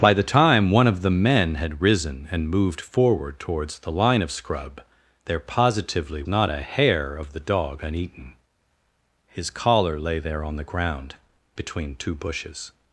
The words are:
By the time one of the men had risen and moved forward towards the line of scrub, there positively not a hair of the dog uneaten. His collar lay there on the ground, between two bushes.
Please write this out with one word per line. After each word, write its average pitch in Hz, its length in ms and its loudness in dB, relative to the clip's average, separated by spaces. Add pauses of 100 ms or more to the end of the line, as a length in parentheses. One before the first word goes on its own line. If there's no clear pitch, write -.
By 104 140 6
the 98 80 4
time 127 480 4
one 120 160 6
of 92 160 0
the 95 80 4
men 92 440 2
had 76 240 -6
risen 76 520 2
and 80 180 -2
moved 92 320 0
forward 80 580 0
towards 78 380 -6
the - 140 -10
line 107 320 2
of 78 80 -4
scrub, 69 500 -8 (440)
there 85 140 -4
positively 92 880 -2
not 101 240 0
a 73 120 -4
hair 82 520 0
of 76 200 -10
the - 60 -8
dog 80 440 -2
uneaten. 80 520 -8 (920)
His - 220 -8
collar 92 500 2
lay 82 200 -2
there 78 220 -4
on 76 140 -6
the 73 80 -6
ground, 76 520 -4 (380)
between 73 420 -8
two 85 200 -6
bushes. - 560 -10 (200)